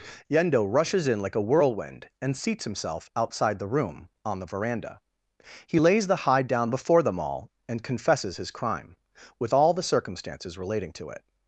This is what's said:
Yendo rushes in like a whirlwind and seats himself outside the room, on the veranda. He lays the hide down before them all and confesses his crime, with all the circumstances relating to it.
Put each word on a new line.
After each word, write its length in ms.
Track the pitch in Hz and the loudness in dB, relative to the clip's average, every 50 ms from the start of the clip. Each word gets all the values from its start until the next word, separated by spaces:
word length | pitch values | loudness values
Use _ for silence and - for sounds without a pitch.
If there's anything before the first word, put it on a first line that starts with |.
| - - - - - _ | -18 -18 -20 -20 -6 _
Yendo 340 | 139 156 175 180 139 117 104 | 2 2 4 4 4 2 2
rushes 420 | 98 107 143 165 - - 190 156 | 4 2 2 2 2 0 0 2
in 120 | 131 113 104 | 2 0 0
like 160 | 98 98 - | -2 -2 -2
a 60 | 113 | -2
whirlwind 680 | 104 104 139 160 147 135 113 95 82 69 65 60 - - _ _ 127 | 0 4 4 4 4 4 2 -2 -8 -10 -12 -18 -20 -20 _ _ -4
and 120 | 135 135 | -4 -4
seats 280 | - - 226 220 - - | -2 -4 -4 -4 -4 -6
himself 440 | 117 101 - - 87 80 82 - - _ | -8 -8 -6 -6 -6 -6 -8 -10 -6 _
outside 440 | 117 117 - - - 127 110 104 92 | -2 -2 -2 0 0 0 0 0 -2
the 80 | 101 | -4
room, 420 | 98 117 151 131 87 69 67 - - _ _ _ | -2 -2 -2 -2 -2 -6 -12 -18 -20 _ _ _
on 140 | 110 98 92 | -6 -4 -4
the 80 | 92 | -6
veranda. 520 | 82 104 98 107 117 120 107 82 - - - _ _ _ _ _ _ _ _ _ - - - - | -6 -4 -4 -2 -2 -2 -4 -6 -10 -16 -18 _ _ _ _ _ _ _ _ _ -20 -20 -20 -10
He 120 | _ - | _ 2
lays 300 | 165 151 170 196 226 202 | 4 6 6 6 4 2
the 80 | 185 190 | 0 -2
hide 320 | 160 - 143 131 135 135 | 0 2 4 4 4 4
down 240 | 117 127 120 120 117 | 2 0 0 0 0
before 320 | 123 127 - - 170 170 156 | -2 -4 2 4 4 6 6
them 160 | 117 95 87 | 4 -2 -2
all 320 | 78 71 69 67 104 - _ _ _ | -4 -6 -6 -8 -12 -16 _ _ _
and 160 | - 117 113 - | -8 -8 -8 -6
confesses 540 | - 127 113 - - 156 135 - 98 85 | -6 -6 -2 2 2 2 2 0 -8 -8
his 140 | - 92 - | -8 -12 -12
crime, 440 | - - 127 113 98 71 - - - _ _ _ _ - - - _ _ | -10 -6 -6 -4 -4 -6 -8 -16 -20 _ _ _ _ -20 -20 -20 _ _
with 140 | 123 110 131 | -2 2 4
all 200 | 135 147 165 175 | 4 4 4 2
the 100 | 170 170 | 0 0
circumstances 760 | - 151 123 - - 90 - - - 71 69 - 92 85 | 0 0 0 0 -2 -12 -10 -10 -12 -12 -10 -12 -12 -10
relating 360 | 95 92 92 110 107 92 82 - | -8 -6 -4 -4 -4 -4 -6 -10
to 160 | - 82 69 | -12 -12 -12
it. 140 | - - _ _ _ _ _ | -14 -16 _ _ _ _ _